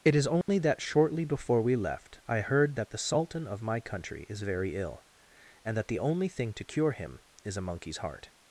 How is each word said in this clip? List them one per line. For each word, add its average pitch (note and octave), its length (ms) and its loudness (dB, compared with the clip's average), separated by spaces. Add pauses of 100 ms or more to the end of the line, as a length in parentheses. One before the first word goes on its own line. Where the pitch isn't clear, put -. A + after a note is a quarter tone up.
It D3 120 8
is C#3+ 100 4
only F3 340 2
that D#3 220 2
shortly D#3+ 440 4
before B2+ 360 2
we B2 140 4
left - 520 -4
I A#2 140 0
heard C#3+ 340 2
that A2+ 140 -4
the - 80 -8
sultan E3 480 -2
of G2+ 160 -8
my A2 180 -2
country - 500 -10
is G#2 120 -8
very F#2 340 -2
ill, F2 300 -6 (580)
and A2 140 -2
that G#2+ 120 -2
the G#2+ 100 -2
only E3 280 0
thing A#2 260 -4
to - 100 -10
cure D#3 280 0
him C2+ 280 -10 (240)
is G2 120 -8
a G2 60 -4
monkey's F2 360 -6
heart. - 340 -10 (180)